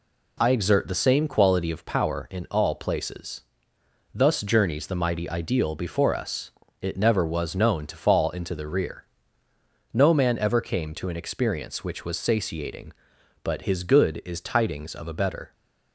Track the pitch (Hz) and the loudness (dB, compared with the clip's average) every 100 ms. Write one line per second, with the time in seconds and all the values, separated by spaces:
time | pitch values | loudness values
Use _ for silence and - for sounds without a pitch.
0 | _ _ _ - 135 127 98 101 - 92 | _ _ _ 0 2 2 4 4 2 0
1 | 131 139 156 - 95 92 85 80 - 135 | 2 2 2 4 6 6 0 -4 -4 -2
2 | 90 71 67 92 - 104 95 76 - 80 | 0 -2 -6 -8 -2 0 0 0 -2 -4
3 | - - - - _ _ _ _ _ _ | -4 -12 -14 -16 _ _ _ _ _ _
4 | _ 104 139 - 101 113 95 76 - 87 | _ 2 2 2 2 2 2 -2 -4 -2
5 | 85 85 87 85 82 127 80 78 87 - | 0 -2 -4 -4 -2 0 0 -2 -4 0
6 | 135 69 - - - _ _ _ 95 - | 0 0 -6 -10 -12 _ _ _ -6 2
7 | 110 101 82 85 85 82 113 85 76 - | 4 4 2 0 -2 2 2 0 -6 -2
8 | - 92 80 90 85 78 76 92 80 - | 2 4 2 -4 -6 -6 -4 -2 -4 -8
9 | _ _ _ _ _ _ _ _ _ 120 | _ _ _ _ _ _ _ _ _ 4
10 | 147 156 127 117 104 117 - 98 78 76 | 4 6 2 2 0 0 0 -4 -2 -6
11 | 92 82 - - 120 80 58 - 92 - | -6 -6 -8 -2 -2 -2 -6 -8 -6 -6
12 | - - - 110 - 80 69 53 53 - | -6 -4 0 -2 -2 -6 -6 -8 -14 -18
13 | _ _ _ _ 82 78 - 92 87 135 | _ _ _ _ -4 -2 -2 -2 4 4
14 | 90 80 - 87 - 120 113 73 73 - | 4 -2 -8 -8 0 0 0 -4 -10 -10
15 | 80 78 98 - - _ _ _ _ | -8 -2 -4 -4 -14 _ _ _ _